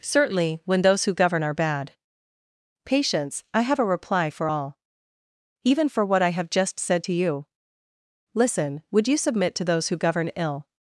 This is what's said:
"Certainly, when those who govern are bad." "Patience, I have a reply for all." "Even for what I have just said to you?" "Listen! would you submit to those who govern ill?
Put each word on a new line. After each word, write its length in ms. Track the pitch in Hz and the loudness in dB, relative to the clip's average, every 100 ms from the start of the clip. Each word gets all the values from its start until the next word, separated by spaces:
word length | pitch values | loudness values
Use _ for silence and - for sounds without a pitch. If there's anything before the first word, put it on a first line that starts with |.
"Certainly, 600 | - 285 269 185 165 160 | 2 0 2 0 -2 -4
when 160 | - 185 | 0 4
those 240 | 190 196 | 4 4
who 80 | - | 0
govern 300 | 180 175 170 | 2 2 2
are 100 | 151 | -2
bad." 380 | 151 160 143 139 _ _ _ _ _ _ _ _ _ | -2 -2 -2 -6 _ _ _ _ _ _ _ _ _
"Patience, 580 | - 269 277 165 143 - _ | -2 0 0 -2 -4 -8 _
I 80 | 220 | -2
have 160 | 240 277 | 0 0
a 80 | |
reply 460 | 214 180 - 190 156 | 2 0 0 0 0
for 180 | - | -2
all." 320 | 156 151 139 - _ _ _ _ _ _ _ _ | -4 -2 -6 -12 _ _ _ _ _ _ _ _
"Even 240 | 240 277 302 | 0 2 2
for 160 | - | 0
what 160 | 202 190 | 2 2
I 80 | 180 | 2
have 220 | 175 170 | 0 -2
just 280 | 190 190 - | 0 -2 -4
said 240 | - 175 | -2 -2
to 100 | 170 | 0
you?" 340 | 175 180 143 151 _ _ _ _ _ _ _ _ | -2 0 -2 -8 _ _ _ _ _ _ _ _
"Listen! 480 | 220 240 - 147 143 _ | 0 0 0 -4 -6 _
would 180 | 208 220 | 0 2
you 100 | 302 | 0
submit 360 | 302 220 180 - | 0 0 -2 -2
to 80 | |
those 260 | 180 165 - | -2 -2 -2
who 60 | 175 | -2
govern 340 | 170 170 165 | 0 0 -4
ill? 360 | - 160 143 - _ | -4 -6 -6 -12 _